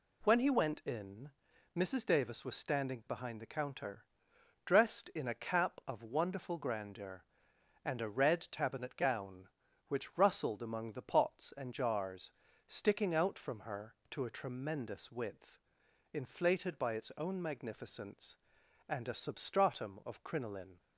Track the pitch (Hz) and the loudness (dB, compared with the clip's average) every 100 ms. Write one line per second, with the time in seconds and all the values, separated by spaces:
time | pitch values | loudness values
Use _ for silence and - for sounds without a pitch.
0 | _ _ - 233 269 240 156 151 - 117 | _ _ 4 6 6 4 2 0 -4 -4
1 | 98 101 143 _ _ _ _ 170 180 262 | -6 -10 -14 _ _ _ _ -2 0 0
2 | - 160 117 117 131 - - 143 135 123 | 4 4 2 -4 -6 -6 0 0 0 -4
3 | - 110 123 113 110 156 143 131 104 104 | -6 -4 -4 -6 -6 -4 -4 -4 -8 -10
4 | _ _ _ _ _ _ - 185 226 - | _ _ _ _ _ _ 6 8 8 0
5 | - 160 131 113 - 180 180 - - 113 | -4 -4 -2 -4 0 2 2 -2 -10 -8
6 | 113 135 180 180 - 170 135 110 104 101 | -4 0 0 -2 -6 -4 -2 -2 -4 -8
7 | 98 92 _ _ _ _ _ _ - 127 | -10 -10 _ _ _ _ _ _ -6 -2
8 | 113 107 143 170 - - 139 135 127 - | -2 4 4 4 -2 -2 -2 -2 -8 0
9 | 139 113 98 92 92 _ _ _ _ 139 | 0 0 -4 -12 -18 _ _ _ _ -4
10 | - - 196 - 135 104 117 113 113 107 | -2 6 6 6 -2 -2 -4 -4 -4 -8
11 | - 156 135 - - - 131 117 123 107 | 2 4 4 -2 -14 -8 -8 0 0 2
12 | 95 92 - _ _ _ _ - - 202 | -2 -6 -14 _ _ _ _ 0 2 2
13 | 196 160 185 - - 110 113 101 110 _ | 2 2 2 0 -8 -6 -6 -6 -6 _
14 | _ - 120 - 135 127 143 156 110 98 | _ -4 -4 -4 -6 -4 -4 -4 -4 -8
15 | - 117 110 - - - _ _ _ _ | -8 -4 -4 -4 -20 -20 _ _ _ _
16 | _ 151 127 - 175 185 190 156 123 113 | _ -8 -8 2 4 4 -2 0 0 0
17 | - - 165 190 165 131 117 104 113 - | -4 -4 -2 -2 -4 -4 -6 -6 -8 -6
18 | 101 - - - _ _ _ _ - 139 | -8 -8 -12 -14 _ _ _ _ -6 -4
19 | 117 113 - 120 - 196 190 - 107 98 | -2 -4 -4 -4 0 6 6 4 -8 -8
20 | - - - 160 117 98 90 90 _ | -10 -10 -4 -2 -2 -6 -10 -16 _